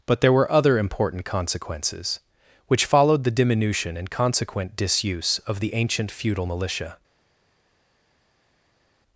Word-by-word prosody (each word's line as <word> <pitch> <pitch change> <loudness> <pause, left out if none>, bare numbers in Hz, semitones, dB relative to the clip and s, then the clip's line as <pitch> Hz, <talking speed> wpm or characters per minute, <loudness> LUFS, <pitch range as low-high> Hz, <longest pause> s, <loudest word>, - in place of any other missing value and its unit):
But 120 -1 +1
there 130 -1 +6
were 135 +1 +3
other 150 -5 +5
important 100 -3 -3
consequences, 90 -5 -4 0.5
which - - +3
followed 145 0 +5
the 125 - +1
diminution 110 -8 0
and 90 +3 -9
consequent 110 -5 -1
disuse 95 -4 +1
of 105 -3 -5
the 110 0 -4
ancient 115 -2 -1
feudal 100 -4 -4
militia. 90 +1 -5
110 Hz, 120 wpm, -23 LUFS, 95-125 Hz, 0.5 s, there